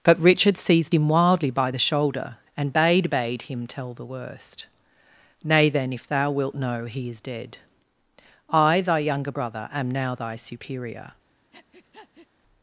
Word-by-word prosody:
But 170 Hz, -1 st, +6 dB
Richard 180 Hz, +3 st, +6 dB
seized 165 Hz, -2 st, +3 dB
him 150 Hz, -2 st, +3 dB
wildly 170 Hz, -2 st, +4 dB
by 130 Hz, 0 st, -1 dB
the 130 Hz, -, -7 dB
shoulder, 140 Hz, -3 st, 0 dB, 0.2 s
and 140 Hz, -2 st, -4 dB
bade 170 Hz, +3 st, +4 dB
bade 120 Hz, 0 st, -3 dB
him 125 Hz, -5 st, -8 dB
tell 125 Hz, 0 st, -10 dB
the -, -, -14 dB
worst. 130 Hz, +1 st, -13 dB, 0.8 s
"Nay, 155 Hz, -1 st, +5 dB
then, 135 Hz, -3 st, -2 dB
if 125 Hz, -2 st, -10 dB
thou 140 Hz, 0 st, 0 dB
wilt 140 Hz, -1 st, -3 dB
know, 120 Hz, -4 st, -5 dB
he 125 Hz, +1 st, -8 dB
is 115 Hz, -2 st, -12 dB
dead. 120 Hz, 0 st, -11 dB, 0.9 s
I, 160 Hz, +3 st, +4 dB
thy 170 Hz, -4 st, +1 dB
younger 140 Hz, -2 st, -3 dB
brother, 115 Hz, -5 st, -7 dB
am 140 Hz, -3 st, -4 dB
now 130 Hz, -1 st, -3 dB
thy 115 Hz, -2 st, -8 dB
superior." 120 Hz, 0 st, -11 dB
135 Hz, 150 wpm, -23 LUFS, 125-155 Hz, 0.9 s, But